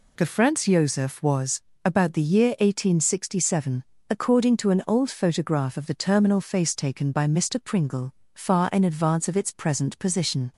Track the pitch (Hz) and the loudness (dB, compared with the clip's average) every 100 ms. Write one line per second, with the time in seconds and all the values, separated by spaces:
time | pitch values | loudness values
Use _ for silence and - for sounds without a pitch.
0 | _ - 165 - 254 311 - 180 147 - | _ -4 -2 2 2 2 2 2 2 0
1 | 135 - 147 139 131 - _ _ 185 190 | -4 -2 -2 0 -2 -6 _ _ 0 2
2 | 175 165 151 202 240 220 202 202 196 170 | 2 0 2 2 2 2 0 2 0 2
3 | - 190 - 190 - 170 139 127 - - | 0 -4 -4 -4 -2 -2 -2 -6 -8 -20
4 | _ - - 247 240 233 208 190 - 226 | _ -4 2 2 4 2 2 0 0 -2
5 | 262 - 180 160 156 151 131 147 143 151 | -2 0 -2 0 -2 -2 -2 -6 -8 -6
6 | - 202 202 196 - 190 165 - 139 - | 0 2 4 2 -2 -2 -2 -2 -4 -2
7 | 143 143 147 156 - 247 - 202 139 131 | -2 0 2 0 0 -6 -2 -2 0 -4
8 | 127 _ _ - - 180 180 196 185 156 | -8 _ _ -10 0 2 2 2 0 2
9 | 160 165 170 180 - - 165 139 139 - | 0 0 0 -4 -4 -4 -4 -2 -4 -2
10 | 190 180 156 139 123 | -4 -2 -2 -4 -4